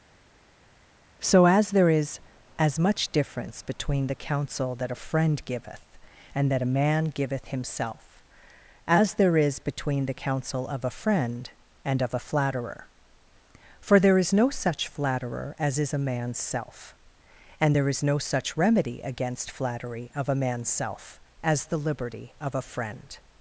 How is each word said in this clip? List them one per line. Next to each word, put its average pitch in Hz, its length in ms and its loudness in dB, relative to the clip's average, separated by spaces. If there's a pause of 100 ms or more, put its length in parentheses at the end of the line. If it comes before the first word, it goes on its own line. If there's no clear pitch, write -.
(1200)
So 180 260 6
as 196 260 4
there 185 180 6
is 151 300 0 (380)
as 156 220 0
much 190 320 0
difference 123 500 -4
between 139 460 -2
the 135 80 -4
counsel, 135 600 -4
that 123 160 -6
a 120 40 -6
friend 160 500 0
giveth, - 340 -8 (540)
and 139 160 2
that 131 120 2
a 127 140 0
man 151 300 2
giveth 135 420 -4
himself, - 760 -8 (640)
as 185 280 4
there 180 240 4
is 147 220 2
between 139 460 -2
the 131 80 -4
counsel 135 540 -4
of 127 160 -6
a 127 60 -2
friend, 127 600 -2 (340)
and 135 180 0
of 123 120 -2
a 120 60 -2
flatterer. 131 680 -4 (920)
For 202 200 6
there 190 180 6
is 185 160 2
no 226 160 4
such - 380 -2
flatterer 127 680 -4
as 143 200 0
is 147 160 -2
a 143 60 -2
man's 123 400 -4
self; - 560 -10 (640)
and 151 160 4
there 139 140 2
is 135 140 -2
no 143 160 2
such - 380 -4
remedy 165 460 2
against 123 480 -6
flattery 120 640 -6
of 139 140 -2
a 139 60 0
man's 123 340 -2
self, - 520 -8 (220)
as 156 240 0
the 160 120 -4
liberty 123 600 -6
of 139 140 -6
a 131 80 -2
friend. - 560 -10 (220)